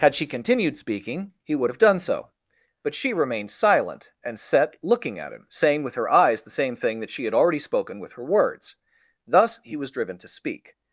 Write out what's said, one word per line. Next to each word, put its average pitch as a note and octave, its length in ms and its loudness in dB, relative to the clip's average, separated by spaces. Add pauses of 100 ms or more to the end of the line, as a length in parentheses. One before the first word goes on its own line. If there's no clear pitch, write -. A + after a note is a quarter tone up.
Had C#3+ 140 6
she D#3+ 100 -2
continued G#3+ 520 0
speaking A#2 560 -6 (100)
he D3+ 100 -6
would B2+ 160 0
have B2 180 4
done G3 140 6
so. E2 300 -4 (560)
But D3 100 -4
she C4 180 -4
remained A#2+ 380 -2
silent, C3+ 640 0 (100)
and A2+ 160 -8
set - 420 2
looking E3 380 -2
at C#2+ 140 -12
him, A1+ 160 -20
saying D3 340 2
with B2+ 120 -6
her A2+ 140 -4
eyes C#3 340 4
the - 60 -20
same C3 280 -2
thing A2+ 240 -2
that G#2 80 -8
she C3+ 160 -8
had G#2+ 80 -2
already D3+ 260 2
spoken G2+ 400 -4
with F2 140 -14
her A#2+ 100 -14
words. D3+ 540 -2 (500)
Thus G3 380 2
he D#3 100 -12
was C#3 160 -8
driven F#2 280 -6
to F2+ 100 -18
speak. - 480 -12 (160)